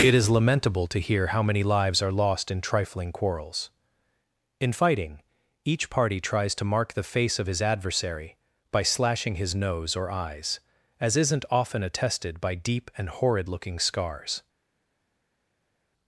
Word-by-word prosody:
It 130 0 +9
is 115 -3 +6
lamentable 115 -5 +4
to 95 +4 -1
hear 95 0 +1
how 110 +1 +1
many 105 -1 +2
lives 100 -2 +3
are 95 -1 0
lost 100 -1 +1
in 95 -1 -3
trifling 95 -3 -2
quarrels. 85 -5 -3 0.9
In 130 -3 +1
fighting, 100 - +1 0.4
each 155 +1 0
party 110 -7 +1
tries 100 +1 0
to - - -4
mark 110 +3 0
the - - -2
face 120 -3 0
of 100 - -2
his 95 +1 0
adversary 90 -6 -1 0.3
by - - +2
slashing 120 -3 +2
his 95 0 -2
nose 85 -5 -1
or 95 0 -4
eyes; 80 -4 -4 0.4
as 115 +3 +2
isn't 155 -3 +3
often 120 -3 +1
attested 90 -3 -2
by 95 -1 -2
deep 120 +7 -4
and 95 -5 -6
horrid 100 -2 0
looking 90 -1 -7
scars. - - -1
100 Hz, 155 wpm, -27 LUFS, 90-115 Hz, 0.9 s, It